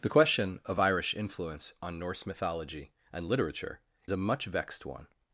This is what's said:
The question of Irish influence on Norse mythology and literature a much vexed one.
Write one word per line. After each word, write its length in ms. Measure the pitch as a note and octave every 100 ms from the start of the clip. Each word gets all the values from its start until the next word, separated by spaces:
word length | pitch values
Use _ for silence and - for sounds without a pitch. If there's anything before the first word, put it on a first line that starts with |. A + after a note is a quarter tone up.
The 80 | A2
question 520 | D3 D#3 - G2 F#2
of 160 | - F#2+
Irish 340 | F#2+ F#2 -
influence 600 | - G#2 - E2 D#2 - -
on 180 | F2 E2+
Norse 260 | F2 F#2 -
mythology 680 | F#2+ F2+ E2 D#2+ D#2 C2+ _ _
and 160 | E2+ F2
literature 540 | C3 D#2 - - - _ _ -
a 60 | F#2+
much 300 | G2 C3+ -
vexed 400 | F2 - - -
one. 220 | C2+ D2+ _ _